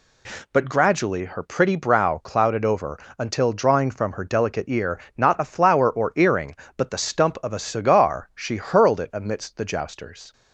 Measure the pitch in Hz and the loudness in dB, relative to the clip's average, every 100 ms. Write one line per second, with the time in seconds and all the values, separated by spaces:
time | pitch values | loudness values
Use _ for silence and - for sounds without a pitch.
0 | _ _ - - - 135 131 135 175 180 | _ _ -18 -18 -2 -2 0 2 2 2
1 | 107 92 92 - - - 185 185 123 113 | -2 -4 -6 -10 -10 0 0 2 2 4
2 | 95 78 - 113 113 113 107 101 76 73 | 4 0 -2 0 2 2 0 0 -4 -10
3 | - - 113 - 123 110 131 139 135 - | -16 -8 -6 0 0 2 2 2 0 -2
4 | 104 92 92 113 113 107 - 120 95 87 | -4 -4 -2 0 0 -2 -4 -2 -2 -6
5 | - - 131 175 147 - 180 160 123 117 | -10 0 0 0 -4 2 2 4 2 0
6 | 107 - 180 104 71 71 - - 127 - | -2 2 2 2 -4 -14 -20 -6 -6 -4
7 | - - 160 - 120 104 - 113 110 190 | -6 0 0 0 -8 -8 -6 -2 4 6
8 | 95 65 - - - 110 - 190 208 98 | 4 0 -12 -14 -8 -6 2 4 4 2
9 | 85 104 101 107 - - 104 85 76 - | -4 -6 -6 -6 -8 -10 -6 -6 -6 -12
10 | - - - _ _ | -18 -18 -20 _ _